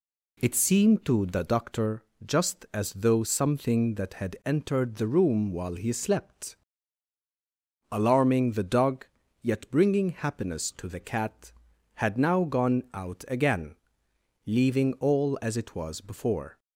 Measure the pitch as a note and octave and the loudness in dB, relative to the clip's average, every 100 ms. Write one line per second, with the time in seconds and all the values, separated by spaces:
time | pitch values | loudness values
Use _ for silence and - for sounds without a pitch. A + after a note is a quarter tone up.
0 | _ _ _ _ B2 - - F#3+ G#3+ G#3 | _ _ _ _ -2 0 2 6 6 4
1 | - A#2 F#2+ F#2 E2+ A#2 - - A2 A2 | 2 0 0 -2 0 -2 -2 -4 -4 -4
2 | _ _ G2+ D3 F3+ - - G#2+ F#2+ G2 | _ _ -2 0 0 -6 -10 -6 -6 0
3 | A2+ A2+ A2+ - C#3+ D3 - A#2 A#2 G2+ | 2 4 2 0 0 0 0 0 0 -2
4 | F#2+ - F#2+ - C3 D3+ - C3+ B2+ A2 | -6 -6 -8 -6 -2 -2 0 -2 -2 -2
5 | A2 D#3 F3+ A2 G#2 E2+ F2+ F2 A2 A2+ | 0 2 4 2 0 -2 -6 -4 -4 -4
6 | - G3 - _ - - _ _ _ _ | -2 -2 -2 _ -16 -16 _ _ _ _
7 | _ _ _ _ _ _ _ _ _ G#2+ | _ _ _ _ _ _ _ _ _ -2
8 | A2 C3 C3 C3 B2+ A2 F2+ B2 C3+ C3 | 4 4 4 2 0 -2 0 2 2 -2
9 | - _ _ _ A#2 G#2+ - C#3 G3+ G3+ | -14 _ _ _ -2 -2 0 2 4 2
10 | F#3+ - D3 - F#2+ D#2+ - - F#2 E2+ | -2 -4 -8 -6 -6 -6 -8 -8 -12 -10
11 | - A#2 A2 _ - - _ _ _ - | -6 -4 -4 _ -20 -20 _ _ _ -4
12 | A2 G#2+ D3+ F#3 E3+ B2+ B2+ B2+ - G2 | -2 2 2 2 0 0 2 0 -2 -10
13 | F2+ F#2 - B2+ C#3+ G2+ D2+ - _ _ | -10 -10 -8 0 0 0 -4 -16 _ _
14 | _ _ _ _ - A2+ C3 C3 C3+ - | _ _ _ _ -2 2 4 4 0 0
15 | C#3 C#3+ C#3+ C#3 A2+ A2+ A2+ F#2+ D#2+ D#2+ | 0 2 0 -2 -4 -4 -6 -8 -8 -10
16 | - G#2 B2 F2+ C#2 - _ | -12 -4 -2 -2 -4 -18 _